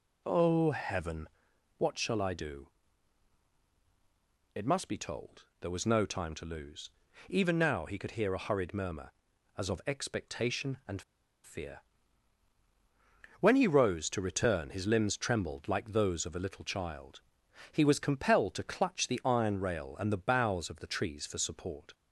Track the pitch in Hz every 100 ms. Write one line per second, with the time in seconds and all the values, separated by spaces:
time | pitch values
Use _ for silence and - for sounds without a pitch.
0 | _ _ - 180 170 165 160 123 - 95
1 | 85 82 - _ _ _ _ _ 160 -
2 | - 113 95 87 78 69 67 _ _ _
3 | _ _ _ _ _ _ _ _ _ _
4 | _ _ _ _ _ - 104 185 - 98
5 | - 65 - - _ _ 87 90 110 113
6 | 98 - 82 78 82 82 71 78 - _
7 | _ - - 190 175 165 160 104 78 101
8 | 107 - 101 95 - 101 87 101 92 78
9 | 67 _ _ _ _ - 92 87 - 139
10 | - 101 _ - 120 - 139 131 - 95
11 | - _ _ _ - - 71 69 _ _
12 | _ _ _ _ _ _ _ _ _ _
13 | _ _ - - 196 269 233 143 117 82
14 | - - 92 - 123 95 71 95 95 113
15 | 104 - - 117 82 71 - 98 110 107
16 | 101 82 - 87 95 - - 101 87 71
17 | 69 - _ _ _ - - - 147 143
18 | - 139 - 214 101 - - - 185 -
19 | - 123 131 120 110 98 95 82 67 71
20 | 104 101 - 127 117 90 - 80 - -
21 | 95 73 - 82 - - 95 71 - -
22 | _